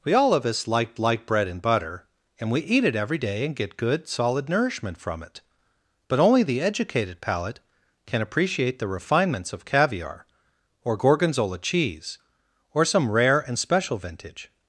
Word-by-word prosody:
We - - 0
all 265 +1 +6
of - - +1
us 115 -1 -2
like 115 0 0
like 115 0 0
bread 105 -2 +1
and 90 -1 -9
butter, 115 +2 -1 0.3
and 115 -1 -4
we 140 +7 0
eat 245 +5 +3
it 120 - +2
every 105 +10 -2
day 100 -1 -3
and 150 0 -4
get 105 - -5
good, 150 +7 -2
solid 130 +2 -1
nourishment 180 - -1
from 85 -1 -8
it; 85 - -17 0.7
but - - +1
only 245 +5 +7
the 125 - -1
educated 125 - -2
palate 85 0 -5 0.5
can 115 - -2
appreciate 145 - -1
the 110 - -4
refinements 95 - 0
of - - -12
caviar, 140 - +1 0.6
or 115 -2 0
Gorgonzola 135 - +2
cheese, 95 - -2 0.6
or 160 +2 +5
some 145 -7 +2
rare 125 +7 +5
and 125 -5 -7
special 180 - 0
vintage. 90 -4 -14
120 Hz, 170 wpm, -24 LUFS, 105-160 Hz, 0.7 s, only